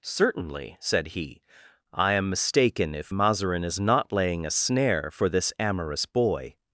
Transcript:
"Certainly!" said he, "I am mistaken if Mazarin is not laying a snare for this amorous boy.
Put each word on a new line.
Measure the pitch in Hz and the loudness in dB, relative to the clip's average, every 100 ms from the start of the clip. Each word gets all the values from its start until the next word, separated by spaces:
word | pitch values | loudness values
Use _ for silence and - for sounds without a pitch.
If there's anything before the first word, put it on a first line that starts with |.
"Certainly!" | - - 226 - 82 71 64 - | -8 0 0 0 -8 -8 -10 -10
said | - 95 78 | -2 -2 -2
he, | 92 73 60 _ - - _ _ | -6 -8 -12 _ -20 -20 _ _
"I | - 95 | 0 2
am | 101 98 | 4 2
mistaken | 92 - 139 123 - 85 | -2 0 2 2 2 -2
if | 76 - | -4 -6
Mazarin | 98 104 101 95 87 | 0 2 2 0 0
is | 87 82 | -2 -2
not | 101 127 - | 2 2 0
laying | 101 90 85 78 | 0 0 0 -2
a | |
snare | - - 127 135 85 73 | -2 0 0 2 0 -4
for | - 95 | 0 2
this | 90 - - | 2 0 -4
amorous | 107 95 80 73 - | -2 -2 -4 -6 -2
boy. | - 113 73 65 _ _ | 0 2 0 -6 _ _